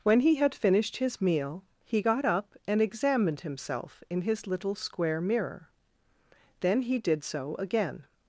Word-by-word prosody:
When 215 +3 +7
he 320 +3 +6
had 285 -1 +2
finished 210 +1 +3
his 260 -4 -2
meal 165 -1 0 0.2
he 220 -2 0
got 225 +5 +2
up 200 -4 0
and 210 +2 +3
examined 220 - +2
himself 140 -5 -7
in 180 +1 -1
his 220 +2 -2
little 190 +2 -2
square 170 -6 -2
mirror. 210 +8 -2 0.9
Then 200 +8 +3
he 250 +1 0
did 160 -8 0
so 145 +1 -5
again. 195 -4 -2
200 Hz, 160 wpm, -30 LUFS, 175-230 Hz, 0.9 s, When